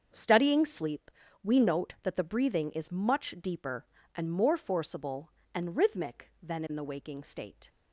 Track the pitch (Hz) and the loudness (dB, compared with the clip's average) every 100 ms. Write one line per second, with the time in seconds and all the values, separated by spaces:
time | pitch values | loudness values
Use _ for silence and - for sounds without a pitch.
0 | _ - - 220 285 285 311 - 156 147 | _ -6 6 6 8 4 2 0 -2 -6
1 | - _ - _ 190 262 214 160 180 - | -12 _ -20 _ 2 4 6 2 -2 -6
2 | 190 - 165 226 269 180 151 160 160 175 | -4 -4 -2 0 0 0 -2 -4 -6 -2
3 | 214 277 - 175 185 170 135 123 _ _ | 0 -2 -4 -8 -8 -6 -6 -8 _ _
4 | _ - 165 175 240 330 - 180 160 165 | _ -6 -4 2 2 2 -2 -2 -2 -8
5 | 139 135 165 _ _ 180 175 190 415 190 | -6 -8 -12 _ _ -6 -4 2 0 0
6 | 147 - - _ 160 165 160 151 143 139 | -6 -8 -20 _ -8 -6 -4 -6 -6 -8
7 | - 139 135 - 107 - - _ _ | -8 -10 -8 -8 -10 -14 -20 _ _